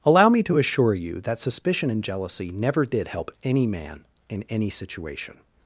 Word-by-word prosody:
Allow 185 +8 +8
me 235 -1 +5
to 175 -6 +1
assure 130 -6 +3
you 85 -1 -8
that 115 +4 -4
suspicion 135 +5 +2
and 110 -1 -3
jealousy 95 -2 -4
never 135 - 0
did - - -3
help - - -7
any 130 -1 +1
man 85 -8 -8 0.3
in 105 -1 -8
any 110 -3 -2
situation. - - -6
115 Hz, 180 wpm, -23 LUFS, 100-145 Hz, 0.3 s, Allow